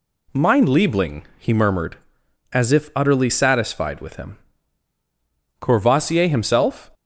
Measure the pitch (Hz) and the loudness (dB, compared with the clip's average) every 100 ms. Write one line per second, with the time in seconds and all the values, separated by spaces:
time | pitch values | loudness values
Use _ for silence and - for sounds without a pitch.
0 | _ _ _ 135 170 269 185 139 202 101 | _ _ _ -2 2 2 2 2 0 0
1 | 82 73 - _ - 110 107 92 80 - | -4 -6 -18 _ -2 2 2 0 -6 -10
2 | _ _ _ _ _ 127 120 147 - 135 | _ _ _ _ _ -4 2 0 0 -2
3 | 143 135 127 - 135 127 107 - 76 71 | 0 2 0 0 0 0 -2 -6 -8 -8
4 | 76 - - 104 _ _ _ _ _ _ | -14 -14 -16 -18 _ _ _ _ _ _
5 | _ _ _ _ _ _ - 117 113 143 | _ _ _ _ _ _ 0 2 2 2
6 | - 165 175 135 110 117 220 - - _ | 0 -2 0 0 0 0 0 -4 -20 _